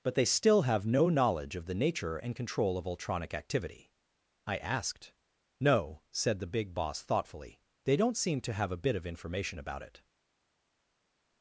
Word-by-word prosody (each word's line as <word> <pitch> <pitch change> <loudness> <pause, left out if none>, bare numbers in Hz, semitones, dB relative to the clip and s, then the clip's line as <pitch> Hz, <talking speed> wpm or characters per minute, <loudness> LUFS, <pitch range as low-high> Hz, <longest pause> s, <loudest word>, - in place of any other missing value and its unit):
"But 130 -3 -1
they 130 - +5
still 215 - +6
have 110 -6 +2
no 135 +10 +5
knowledge 120 - +2
of 90 -2 -8
the 90 - -4
nature 100 - 0
and 120 +6 -6
control 100 -6 -1
of 90 - -5
ultronic 90 -1 -5
activity?" - - -5 0.5
I - - -2
asked. - - -4 0.4
"No," 75 0 +3
said - - 0
the 100 - -6
Big 100 +1 -3
Boss 80 -5 -3
thoughtfully, - - -4 0.2
"they 135 - +4
don't 225 - +2
seem 165 - +1
to 120 - -4
have 105 -3 -2
a 90 -2 -6
bit - - +2
of 90 - -5
information 85 +2 -5
about - - -8
it." - - -19
105 Hz, 175 wpm, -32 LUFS, 90-130 Hz, 0.5 s, still